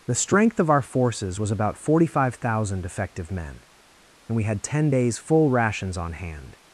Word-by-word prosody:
The 125 - -1
strength 210 - +3
of 185 -5 +3
our 145 -1 +6
forces 115 -8 -2
was 105 0 -3
about 105 -1 -2
forty 160 +2 +3
five 135 -6 0
thousand 110 -6 -3
effective 95 -2 -8
men, 70 -10 -10 0.6
and 115 - -4
we 115 -2 0
had 105 -2 -3
ten 150 +5 0
days' 125 -5 +1
full 160 -3 +3
rations 105 -6 0
on 85 -2 -7
hand. 80 -5 -13
110 Hz, 185 wpm, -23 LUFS, 95-135 Hz, 0.6 s, our